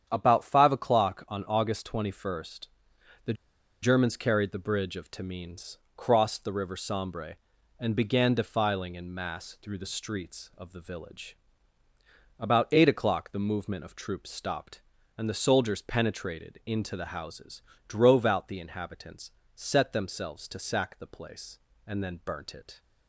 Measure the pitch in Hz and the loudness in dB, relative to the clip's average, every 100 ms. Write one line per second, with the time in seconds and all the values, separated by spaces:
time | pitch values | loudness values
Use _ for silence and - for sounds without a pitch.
0 | _ 113 131 117 - 143 143 135 - 120 | _ 2 6 6 6 6 6 4 4 4
1 | 95 - - 101 98 107 110 107 - 113 | 4 0 -8 -8 -2 0 0 -2 -4 -4
2 | 104 - 98 85 78 - - _ _ _ | -4 -4 -6 -6 -10 -16 -20 _ _ _
3 | _ - - 110 _ _ _ _ 123 131 | _ -12 -6 -6 _ _ _ _ 4 6
4 | 123 - 123 107 98 98 98 104 95 90 | 4 2 2 2 2 -4 -2 -2 -2 -6
5 | - - 92 90 87 90 - - _ - | -12 -10 -8 -8 -10 -14 -16 -18 _ -10
6 | - 113 110 - 113 98 92 92 - 101 | 4 6 6 0 -4 -4 -4 -6 -4 -4
7 | 95 85 78 85 _ _ _ _ 120 110 | -4 -8 -12 -14 _ _ _ _ -2 0
8 | 107 127 123 117 110 117 107 98 90 87 | 2 4 4 2 0 0 0 0 -4 -10
9 | 90 90 90 82 - - - 98 92 - | -10 -8 -8 -8 -12 -16 -10 -8 -6 -8
10 | - 104 85 - - - 90 90 87 87 | -6 -6 -6 -14 -16 -16 -14 -14 -12 -12
11 | - - - _ _ _ _ _ _ _ | -12 -16 -16 _ _ _ _ _ _ _
12 | _ _ _ - 110 117 - 156 156 113 | _ _ _ -10 2 2 6 6 6 6
13 | 110 85 - 101 101 107 98 92 80 - | 0 0 -2 -4 -2 -2 -4 -8 -8 -12
14 | - 95 - - 98 78 - - _ _ | -8 -8 -8 -10 -6 -6 -10 -20 _ _
15 | _ - 110 101 - 131 110 98 - 120 | _ -6 -4 0 4 4 4 -4 -2 0
16 | 113 - 95 82 82 - - 110 101 92 | 0 -2 -8 -10 -14 -16 -6 -4 -4 -8
17 | 82 87 80 - - - _ _ - 101 | -8 -8 -10 -14 -18 -20 _ _ -10 6
18 | 120 131 110 95 - 95 80 92 85 - | 8 8 4 2 -2 -12 -10 -10 -10 -12
19 | - - - _ _ - - 143 127 113 | -18 -16 -18 _ _ -12 0 2 2 -2
20 | 95 - 90 73 - 92 - 110 92 - | -4 -6 -8 -10 -12 -10 -4 -4 -4 -10
21 | - - 80 - - - _ _ - 101 | -18 -16 -16 -14 -16 -20 _ _ -8 -6
22 | 95 85 - 76 - - - - _ _ | -6 -8 -8 -8 -10 -16 -20 -20 _ _